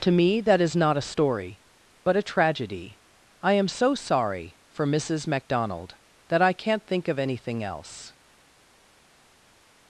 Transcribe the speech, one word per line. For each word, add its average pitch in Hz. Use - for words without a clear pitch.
To 185
me 175
that 196
is 165
not 156
a 139
story, 107
but 185
a 202
tragedy. 117
I 190
am 196
so 247
sorry 98
for 151
Missus 151
MacDonald 117
that 165
I 185
can't 214
think 180
of 147
anything 123
else. -